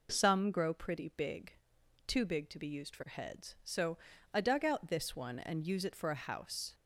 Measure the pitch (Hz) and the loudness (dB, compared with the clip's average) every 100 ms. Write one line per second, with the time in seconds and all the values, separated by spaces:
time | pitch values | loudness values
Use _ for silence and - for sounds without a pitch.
0 | - - 202 190 202 185 160 165 - 165 | -2 4 6 6 4 2 0 0 -4 -4
1 | 160 - 143 143 - - _ _ _ _ | -4 -4 -4 -4 -10 -20 _ _ _ _
2 | - 254 202 160 147 156 143 147 143 - | 0 2 2 0 -2 -8 -6 -6 -8 -10
3 | - - - - - - - - 165 170 | -8 -6 -6 -8 -12 -12 -4 0 0 0
4 | - - - 208 208 277 311 294 160 165 | -12 -20 -2 2 4 4 4 2 0 -2
5 | - - 123 123 - 160 160 190 185 - | 0 -4 -6 -6 -2 -2 0 0 -2 -2
6 | 165 139 - - - - - - | -2 -2 -4 -6 -6 -6 -6 -10